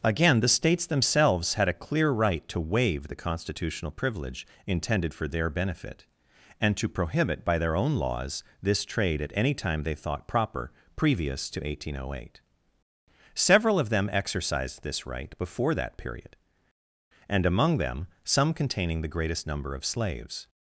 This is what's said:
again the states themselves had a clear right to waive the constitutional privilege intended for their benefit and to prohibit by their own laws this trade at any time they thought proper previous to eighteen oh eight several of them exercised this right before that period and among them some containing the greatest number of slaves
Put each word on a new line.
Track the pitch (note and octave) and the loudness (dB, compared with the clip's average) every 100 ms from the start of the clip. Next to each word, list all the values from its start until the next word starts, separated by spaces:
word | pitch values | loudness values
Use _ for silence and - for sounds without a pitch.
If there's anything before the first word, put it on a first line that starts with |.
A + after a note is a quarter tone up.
again | A#2 G#2+ E3+ A#2+ | 2 4 6 6
the | A#2 | 4
states | - D#3+ E3+ - | 4 2 2 0
themselves | C#3+ - D3 D3+ F2+ E2+ | 0 2 4 4 4 0
had | - F#2+ | 0 0
a | |
clear | E2+ - D3+ D#3 | 0 -4 0 2
right | A2+ G#2+ E2 - | 4 2 2 -2
to | F2+ | -4
waive | D#2 G#2+ B2 C#2+ C#2+ | 0 2 2 0 -6
the | |
constitutional | - F2 E2 - - E2 - D#2 | -6 -4 -4 -6 -4 -4 -4 -8
privilege | - C3 G#2 C2 B1 - - | -4 -4 -4 -8 -8 -14 -14
intended | - F2 - G#2+ D#2+ | -2 -2 0 0 0
for | - D2+ | -2 -4
their | E2 E2 | -2 -2
benefit | D#2 F#2+ E2 - - - _ _ _ - - | -2 -4 -6 -12 -14 -20 _ _ _ -20 0
and | G#2+ G2+ | 2 2
to | A2 | -2
prohibit | - E2 D#3 B2+ D2+ | 0 0 0 0 0
by | - E2+ | 0 2
their | E2 | 2
own | D#2+ C3 C3 | 2 0 0
laws | C2 A#1+ C2+ - - _ | -2 -2 -6 -8 -12 _
this | F#2+ G2+ | 0 0
trade | - - F#2+ D2 | 0 0 0 0
at | D2+ | -2
any | - B2 | 0 0
time | C#3+ F2+ D#2 | 0 -2 -2
they | D2+ | -2
thought | D2+ - D2 - | -4 -4 -6 -2
proper | A#2 A2 B1+ A#1 - _ | -2 0 -4 -8 -12 _
previous | - D#3 G#2 D2 C2 - | -2 0 2 -2 -4 -6
to | - | -6
eighteen | D2 D2+ D#2+ | -6 -6 -6
oh | C#2 C2 | -6 -6
eight | C2+ A1+ - _ _ _ _ _ _ _ _ - | -8 -10 -20 _ _ _ _ _ _ _ _ -10
several | - - G3+ A3+ G3 | -2 6 6 6 2
of | A2 | 2
them | G#2+ G2+ | 2 2
exercised | G2 - F#2+ - C#2+ C2 - | 0 0 -4 0 -2 -2 -6
this | D2 C#2+ | -8 -6
right | B1+ B1 C#2+ - | -6 -8 -10 -8
before | F2+ - C3+ | -6 -2 0
that | A#2+ A#1+ - | 0 -4 -6
period | B1 A#1 - - _ _ _ _ _ _ _ _ - | -8 -10 -14 -20 _ _ _ _ _ _ _ _ 0
and | G2+ | 2
among | F2 F#2 D#3 C#3+ | 4 4 2 2
them | C2+ B1 F2+ _ | 0 -4 -10 _
some | - - D3+ | 0 2 2
containing | - C#3 - E2+ E2 | 0 -4 -2 -2 -2
the | D#2 | -2
greatest | E2 D#2+ E2 | -2 -2 -2
number | - D2 C2+ | -4 -6 -4
of | C2+ | -6
slaves | - A#2+ G#2+ B1 - - - _ _ | -6 -4 -4 -4 -10 -14 -14 _ _